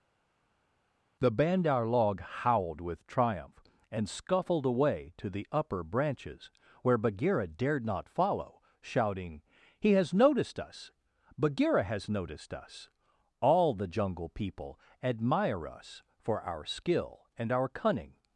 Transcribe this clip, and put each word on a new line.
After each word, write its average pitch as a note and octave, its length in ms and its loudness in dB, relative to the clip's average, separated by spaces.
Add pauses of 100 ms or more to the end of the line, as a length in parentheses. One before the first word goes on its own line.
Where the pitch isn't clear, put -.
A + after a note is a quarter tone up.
(1200)
The B2 120 4
Bandar D3+ 520 2
log A2 360 2
howled F2 600 0
with E2+ 280 -6
triumph G#2 520 -2 (300)
and A2 180 -2
scuffled F3 560 -2
away A#2+ 520 0
to G#2+ 120 -8
the G2+ 220 -6
upper A2+ 320 -4
branches A2 680 -4 (340)
where B2 160 4
Bagheera A2+ 480 0
dared B2 400 -2
not F#2 200 -4
follow, E3+ 540 -2 (220)
shouting: F#2 580 -2 (400)
"He G#3+ 120 4
has F#3+ 200 2
noticed A#3+ 460 4
us! - 320 -14 (480)
Bagheera D3+ 460 2
has G2+ 220 -4
noticed F2 460 -4
us. - 380 -14 (500)
All D#3 320 6
the G2 140 -2
Jungle F2 420 -2
People D#2+ 500 -8 (240)
admire B2 640 0
us - 360 -16 (160)
for G#2+ 240 -2
our E2 240 -8
skill G#2 600 -4 (120)
and A2+ 120 -4
our B2+ 160 2
cunning." - 520 -4 (160)